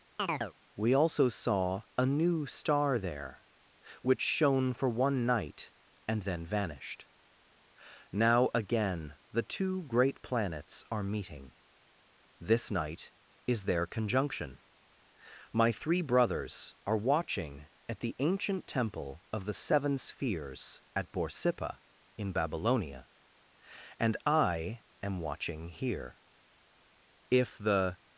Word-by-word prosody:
We 110 +4 +3
also 145 -1 +5
saw 95 -4 +1
a 125 - +4
new 155 +3 +2
star 145 -3 +2
there, 70 - -7 0.6
which 130 +1 +4
shone 135 -4 +4
for 130 +1 0
one 125 +2 +2
night 120 -3 -1 0.4
and 110 -1 0
then 90 -4 -3
vanished. 85 -6 -4 1.0
Now 115 +5 +5
again 100 -9 0 0.2
the 115 - +2
two 185 +4 -2
great 130 0 +2
planets 100 - -2
are 110 -2 -2
meeting. 90 -10 -6 0.9
This 115 +7 +3
night 80 -5 -3 0.3
is 120 -5 +1
their 85 -2 +1
conjunction. 110 - -1 0.9
My 115 +1 +5
three 170 +10 0
brothers 125 -5 +2
are 110 +2 +3
watching 100 - 0 0.2
at 115 -3 -6
the 115 - -4
ancient 190 +6 0
temple 95 - -3
of 105 -3 -4
the 105 - -2
Seven 145 -2 +3
Spheres, 85 - -3 0.2
at - - -2
Borsippa, - - -1 0.4
in 100 -2 -4
Babylonia, 80 - -1 0.9
and 115 -1 +3
I 115 - +2 0.2
am 100 -2 -3
watching 80 +1 -4
here. 100 +6 -5 1.1
If 125 -1 +3
the 95 -4 +1
110 Hz, 110 wpm, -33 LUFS, 90-130 Hz, 1.1 s, also